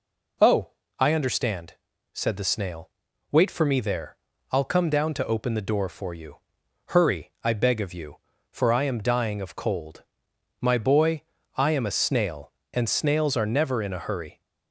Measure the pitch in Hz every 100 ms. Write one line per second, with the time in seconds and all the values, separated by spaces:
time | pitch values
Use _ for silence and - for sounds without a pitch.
0 | _ _ _ _ 226 151 95 _ _ -
1 | 135 160 131 - 117 92 85 - _ _
2 | _ - 123 98 98 - 98 82 80 _
3 | _ _ _ 147 175 - 151 135 104 87
4 | 78 _ _ _ _ 131 135 180 175 143
5 | 156 147 113 113 123 110 101 104 95 -
6 | 92 85 78 73 _ _ _ _ - 180
7 | 160 87 - _ 117 110 127 113 95 90
8 | 78 - _ _ _ - 120 120 143 120
9 | 104 123 113 104 95 - 117 92 78 -
10 | _ _ _ _ _ _ 123 123 113 147
11 | 160 160 _ _ _ - 143 151 110 -
12 | - 127 98 76 71 _ _ 123 117 -
13 | 147 156 151 123 107 127 151 123 101 90
14 | - 95 78 - _ _ _